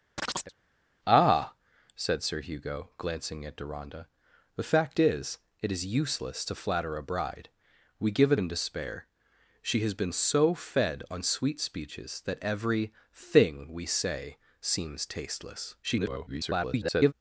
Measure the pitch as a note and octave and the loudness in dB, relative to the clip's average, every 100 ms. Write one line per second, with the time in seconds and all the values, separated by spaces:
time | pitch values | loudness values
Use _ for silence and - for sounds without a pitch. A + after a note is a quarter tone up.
0 | _ - - - - _ _ _ _ _ | _ 2 2 2 -8 _ _ _ _ _
1 | - A#2+ E3 D#2 C2+ _ _ _ _ - | 6 8 8 4 2 _ _ _ _ -6
2 | - D#2+ - D#2 C#2+ D2+ D#2+ D2 - - | 0 0 0 -6 -6 -8 -6 -8 -8 -8
3 | F2 D#2+ - D#2 D2+ - D2 D2 D2 D#2 | -6 -4 -6 -8 -10 -10 -8 -8 -10 -14
4 | E2+ _ _ _ _ - - D#3+ D#3 - | -16 _ _ _ _ -8 2 2 2 4
5 | D#3+ D2+ - - _ _ G#2 F#2 F#2 A#2 | 4 2 -6 -12 _ _ -4 -4 0 0
6 | D3 - - - - - - F2 E2 D2+ | 0 -4 -6 -8 -8 -6 -2 -2 -2 -6
7 | C#2+ F2+ C#2+ - - _ _ _ _ _ | -4 -4 -4 -6 -18 _ _ _ _ _
8 | A2 G#2 C#3 C3 F2+ E2+ - F2 C2+ G#1+ | 0 4 4 4 2 -4 -6 -6 -8 -10
9 | - _ _ _ _ _ - A#2 G#2+ G2 | -14 _ _ _ _ _ -2 0 0 -2
10 | F#2 - - D3 D#3 F3 - C3+ F#2+ D2 | -2 0 0 4 4 2 -2 0 0 -2
11 | - F#2 - - C3 - - E2+ D#2 - | -8 -6 -4 0 -2 -2 -6 -6 -10 -12
12 | - - - F2+ G2+ G#2+ A2+ A2+ G#2+ _ | -12 -8 -6 -4 -4 -2 0 0 -2 _
13 | _ - - D3+ F#2 C#2+ C#2+ E2+ F2 - | _ -20 6 8 8 0 -10 -8 -4 -2
14 | F#2+ C#2+ C#2 - _ _ - - E2 C#2+ | -2 -4 -8 -14 _ _ -4 -4 -4 -8
15 | - - C#2+ - - - - - - A2 | -8 -8 -8 -10 -10 -12 -14 -10 -4 -2
16 | F#2 D#2 - C#2+ - F#2 D2 A#2+ - F2 | -2 -4 -8 -8 -2 -2 -2 -2 0 4
17 | C#3+ - | 2 4